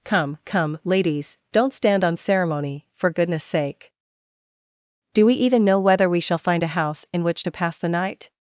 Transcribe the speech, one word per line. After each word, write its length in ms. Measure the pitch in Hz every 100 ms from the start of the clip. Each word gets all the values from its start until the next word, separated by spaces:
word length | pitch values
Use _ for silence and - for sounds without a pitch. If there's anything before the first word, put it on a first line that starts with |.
Come, 360 | - 202 143 151
come, 340 | - 190 156 156
ladies, 540 | 175 190 175 147 143 - _
don't 220 | 214 262
stand 300 | - 214 196
on 140 | 180 170
ceremony, 720 | - 190 170 147 143 139 _
for 180 | _ 185
goodness' 320 | 165 175 160
sake! 480 | - 165 143 - - _ _ _ _ _ _ _ _ _ _ _ _
Do 120 | 214 214
we 80 |
even 300 | 254 247 247
know 160 | 202 196
whether 280 | 190 190 185
we 140 | 175
shall 160 | - 170
find 260 | - 170
a 120 | 165 170
house 300 | 151 151 -
in 100 | 175
which 220 | 170 170
to 100 | 175
pass 260 | - 170 -
the 100 | 170
night? 420 | 170 190 - - _